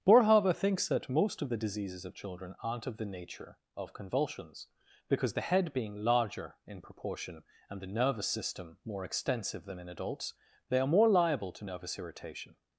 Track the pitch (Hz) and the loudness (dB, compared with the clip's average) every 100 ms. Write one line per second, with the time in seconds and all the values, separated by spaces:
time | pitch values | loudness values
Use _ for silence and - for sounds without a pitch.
0 | - 233 214 220 185 165 196 190 - 127 | 10 8 10 6 6 2 0 0 0 0
1 | - 131 107 - 135 113 107 98 98 92 | 2 2 2 -2 -2 0 0 -2 -4 -6
2 | 92 - 101 90 92 95 117 120 - 110 | -10 -8 -8 -8 -10 -6 -4 -4 -6 -6
3 | 107 90 87 - - - _ - 95 - | -6 -6 -10 -12 -14 -16 _ -10 -8 -8
4 | 98 131 147 - 82 - - _ _ _ | -2 0 0 -4 -12 -16 -20 _ _ _
5 | _ 135 120 110 - 185 165 131 107 104 | _ 0 2 -2 2 2 2 -2 -4 -2
6 | 110 120 110 - 80 - - 98 - - | 2 2 2 -4 -10 -12 -14 -14 -14 -8
7 | 104 87 - 82 _ _ _ 101 92 107 | -6 -6 -8 -12 _ _ _ -8 -4 0
8 | 131 110 - 113 - - 85 - 117 101 | 0 0 -4 -4 -6 -8 -12 -10 -6 -6
9 | 92 - - 120 107 98 90 92 87 87 | -4 -4 -2 -2 -4 -8 -8 -10 -8 -6
10 | 98 143 - - _ _ _ 127 135 175 | -4 -4 -8 -12 _ _ _ 0 4 4
11 | 226 190 170 135 95 - 98 90 90 - | 6 6 4 0 -4 -6 -6 -6 -6 -8
12 | 85 - 85 76 - - _ | -8 -8 -10 -10 -14 -18 _